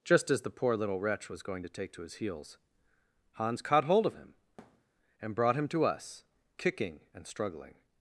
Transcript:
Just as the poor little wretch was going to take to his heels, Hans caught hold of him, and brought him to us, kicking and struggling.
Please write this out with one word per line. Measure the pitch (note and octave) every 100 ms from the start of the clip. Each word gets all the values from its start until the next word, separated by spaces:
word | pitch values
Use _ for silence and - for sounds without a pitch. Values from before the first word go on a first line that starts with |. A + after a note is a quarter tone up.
Just | - E3+ -
as | C3
the | G#2+
poor | - B2+
little | A2 G#2 F#2+
wretch | G#2 G2+ -
was | F2+
going | - F#2
to | F2+
take | - F#2+
to | -
his | E2 -
heels, | G#2+ D#2+ D2 - _ _ _ _ _ _ _
Hans | - A2+ A#2
caught | - D3+
hold | C#3+ G3+ G3+
of | -
him, | - _ _ - - _ _ _ _ _
and | A2
brought | G#2 A#2+
him | C3 D3
to | E3+
us, | C3 D#2 - - _ _ _ -
kicking | F#3 - F#2+ D2+ _
and | G2 -
struggling. | - G#2 D#2 C2+ - _ _